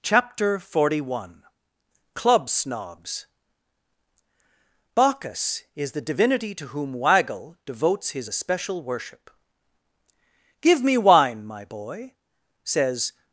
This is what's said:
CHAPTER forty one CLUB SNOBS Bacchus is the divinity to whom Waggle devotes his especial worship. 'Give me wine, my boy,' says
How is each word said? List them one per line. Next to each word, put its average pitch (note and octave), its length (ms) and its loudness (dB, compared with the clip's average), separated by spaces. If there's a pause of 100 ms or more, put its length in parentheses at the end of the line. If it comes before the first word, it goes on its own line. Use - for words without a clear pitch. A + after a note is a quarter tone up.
CHAPTER G#3 540 0
forty D3 540 0
one F#2+ 320 -10 (720)
CLUB G#3 340 2
SNOBS F2+ 760 -8 (1700)
Bacchus C4 680 0 (120)
is C#3+ 160 -6
the D3+ 100 -6
divinity G3+ 540 0
to D3 120 -12
whom C#3 260 -8
Waggle C3+ 640 0 (100)
devotes D3+ 420 -2
his B2 180 -8
especial F3 600 -6
worship. - 440 -8 (1300)
'Give D#4+ 240 6
me C4 120 4
wine, C#3+ 480 6
my G#2 200 -12
boy,' B2 500 -12 (480)
says C3 480 0 (220)